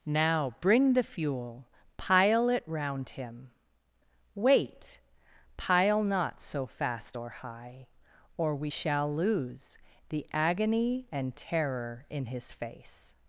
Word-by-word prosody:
Now 155 -4 +2
bring 245 +8 +6
the 250 0 +4
fuel! 130 - -5 0.3
Pile 210 +6 +5
it 245 0 +1
'round 145 -4 -4
him! 125 0 -11 0.8
Wait! 255 +7 +2 0.6
Pile 200 +4 +4
not 195 -4 -1
so 140 -3 -4
fast 120 -1 -5
or 120 0 -10
high! 125 +1 -13 0.5
or 155 -3 0
we 150 +1 -4
shall 145 0 0
lose 160 - -2 0.3
The 150 -2 -4
agony 220 +10 +1
and 130 -3 -4
terror 130 -5 -3
in 145 -3 -5
his 125 0 -7
face. - - -7
150 Hz, 115 wpm, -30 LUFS, 130-195 Hz, 0.8 s, bring